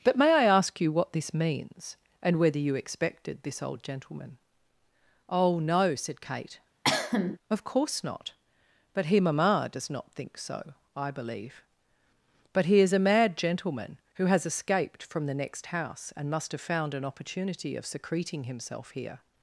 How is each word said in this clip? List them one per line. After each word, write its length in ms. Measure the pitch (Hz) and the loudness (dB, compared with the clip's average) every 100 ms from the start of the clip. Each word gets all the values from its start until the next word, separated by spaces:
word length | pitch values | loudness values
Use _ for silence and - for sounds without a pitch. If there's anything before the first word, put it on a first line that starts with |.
But 140 | 247 254 | 2 6
may 140 | 294 | 6
I 100 | 320 | 8
ask 360 | 233 190 180 - | 8 6 4 0
you 100 | 160 | 0
what 220 | 156 - | 2 0
this 200 | 165 - | -2 -2
means, 640 | 156 165 147 - - - - _ _ | 0 0 -2 -6 -14 -18 -18 _ _
and 140 | 180 170 | 0 4
whether 220 | 165 147 | 4 4
you 160 | 143 | 0
expected 680 | 135 - - 165 - - - | -2 -6 -4 -4 -2 -10 -8
this 180 | 147 - | -10 -8
old 220 | 135 135 | -8 -8
gentleman?' 560 | - 135 - 151 127 123 _ _ _ _ _ _ _ _ - | -10 -10 -10 -14 -14 -18 _ _ _ _ _ _ _ _ -4
'Oh, 300 | 180 180 170 | 2 2 2
no,' 360 | 156 175 190 | 2 2 2
said 260 | 135 - - | 0 -6 -10
Kate, 380 | - 123 - - _ _ - - - 226 180 175 _ | -8 -8 -8 -18 _ _ -2 -2 0 0 -2 -6 _
'of 160 | 220 | -6
course 400 | - 254 302 - | -2 0 0 -4
not; 300 | 143 - - _ _ _ _ _ _ | -6 -8 -12 _ _ _ _ _ _
but 140 | - 156 | -4 2
he 120 | 202 | 4
mama 500 | 180 151 180 185 123 | 4 4 4 2 0
does 200 | 135 - | -8 -8
not 240 | 135 - | -10 -10
think 240 | - 131 - | -12 -12 -12
so, 380 | - - - 139 _ | -10 -10 -10 -20 _
I 160 | 143 139 | -8 -6
believe 540 | 135 117 110 117 - _ _ _ _ _ _ _ _ _ | -6 -8 -8 -12 -18 _ _ _ _ _ _ _ _ _
but 120 | 190 | 0
he 140 | 170 202 | 4 6
is 140 | 190 | 6
a 120 | 190 | 4
mad 320 | 190 214 226 160 | 4 6 4 2
gentleman 600 | 170 175 180 127 98 - _ | -2 -2 -4 -6 -8 -14 _
who 100 | - | -2
has 200 | 185 190 | 4 4
escaped 580 | 165 - - 190 143 - | 2 -6 0 0 0 -8
from 240 | - 165 143 | -8 -4 -4
the 80 | |
next 320 | 139 139 - - | -4 -6 -8 -8
house, 440 | 170 139 - - | -6 -6 -10 -14
and 160 | - 147 | -8 -4
must 200 | 156 - | -4 -4
have 100 | 151 | -10
found 360 | - 165 151 | -4 -2 -2
an 100 | 139 | -4
opportunity 680 | 135 - - 185 190 170 147 | -8 -10 -10 -6 -6 -6 -6
of 120 | 135 - | -8 -8
secreting 580 | 143 - 165 180 156 | -12 -4 -4 -4 -8
himself 460 | 123 123 - 117 - | -8 -10 -10 -12 -10
here. 300 | 135 117 127 _ _ | -12 -10 -14 _ _